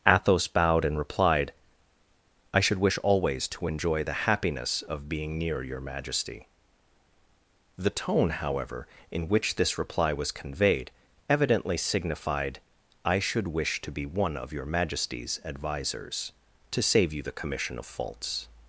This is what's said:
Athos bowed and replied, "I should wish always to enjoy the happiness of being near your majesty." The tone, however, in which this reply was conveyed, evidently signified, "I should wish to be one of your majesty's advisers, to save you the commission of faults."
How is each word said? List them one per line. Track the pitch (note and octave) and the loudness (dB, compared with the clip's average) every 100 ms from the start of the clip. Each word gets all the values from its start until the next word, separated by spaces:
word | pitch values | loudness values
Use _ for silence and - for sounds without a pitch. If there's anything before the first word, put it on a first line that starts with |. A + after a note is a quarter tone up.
| - | 8
Athos | F#2 - F2+ - | 6 6 4 4
bowed | F2 E2+ E2 | 4 6 4
and | D#2 D2+ | 2 -2
replied, | D2 - F#2 D2+ C#2 _ _ _ _ _ _ _ _ _ _ | -2 2 4 4 0 _ _ _ _ _ _ _ _ _ _
"I | F#2+ | 2
should | - F#2+ | 2 2
wish | F#2+ - | 2 2
always | G2+ G2 E2+ C2 - | 2 4 2 -2 -6
to | - E2 | -4 -4
enjoy | D#2 E2+ D#2 | -2 0 0
the | D2+ C#2+ - | 0 -2 0
happiness | G#2 F2+ C2+ B1 - | 2 0 -2 -4 -6
of | - D2+ D2 | -6 -8 -4
being | D2+ D#2 D#2+ | -4 -4 -2
near | E2 C#2+ | -2 -2
your | C2 C2 | -6 -8
majesty." | C2+ C2+ B1 - - A1+ - _ _ _ _ _ _ _ _ _ _ _ _ - | -6 -8 -6 -6 -6 -10 -18 _ _ _ _ _ _ _ _ _ _ _ _ -2
The | F#2 | -2
tone, | - - F#3+ F2+ | -2 0 2 2
however, | E2 D2 C#2 B1+ A#1+ - - - | 0 -2 -2 -4 -8 -12 -20 -8
in | E2+ D#2+ | -6 2
which | G#2+ - - | 2 2 0
this | F2 - | 0 0
reply | - - D#2+ | -4 2 2
was | C#2+ C#2+ | 2 -4
conveyed, | - C#2+ C#2+ G2+ D2 B1+ _ _ _ - | -6 -10 2 4 4 -4 _ _ _ -2
evidently | D3 C3+ A2+ - E2+ | 2 4 2 2 -2
signified, | - G2+ E2 D2+ - C#2+ C#2 C2+ _ _ _ _ | 0 0 0 -2 -2 -2 -4 -8 _ _ _ _
"I | E2+ F#2+ | 0 0
should | - A#2 F#2 | 0 -2 0
wish | D#2+ D2 - | -2 -2 -2
to | - | -6
be | D2 C#2+ | -6 -4
one | F2+ F#2 C#2+ | 0 0 -2
of | B1+ | -6
your | D2 C2+ | -6 -2
majesty's | E2+ F2 - - B1 A#1+ - | 0 0 -2 -4 -6 -6 -8
advisers, | D#2+ C#2+ D2 D2 C2+ A1 G1+ - - _ _ _ _ | -8 -6 -4 -4 -4 -6 -8 -8 -8 _ _ _ _
to | - | -2
save | - A2+ E2+ | 4 4 4
you | D2+ | 0
the | C2+ - | -6 -6
commission | D2 C2+ - B1 | -4 -4 -4 -6
of | - | -8
faults." | - A1+ G#1+ - - - - | -6 -6 -6 -8 -8 -10 -20